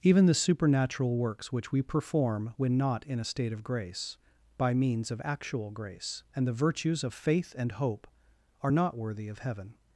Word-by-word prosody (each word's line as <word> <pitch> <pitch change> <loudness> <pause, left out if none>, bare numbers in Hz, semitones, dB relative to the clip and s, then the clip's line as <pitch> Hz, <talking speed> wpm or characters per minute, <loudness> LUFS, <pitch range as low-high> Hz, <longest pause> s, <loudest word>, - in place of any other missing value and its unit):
Even 185 +1 +9
the 170 - +8
supernatural 135 -7 +3
works 120 -3 -3
which 120 -3 -4
we 135 - +3
perform 125 -7 0
when 130 -2 +2
not 130 -3 +1
in 130 -4 -4
a - - -4
state 115 0 -2
of 110 -1 -9
grace, 110 -7 -5 0.4
by 125 -1 +2
means 125 -3 +1
of 115 -1 -5
actual 135 -6 -4
grace 100 -5 -8
and 130 -2 +1
the 125 - 0
virtues 160 +4 +1
of 125 -4 -3
faith 165 +7 0
and 120 -3 -2
hope, 115 -2 -3 0.6
are 140 0 +2
not 170 -1 +3
worthy 110 -1 -6
of 105 -1 -11
heaven. 110 -4 -7
125 Hz, 185 wpm, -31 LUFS, 110-140 Hz, 0.6 s, Even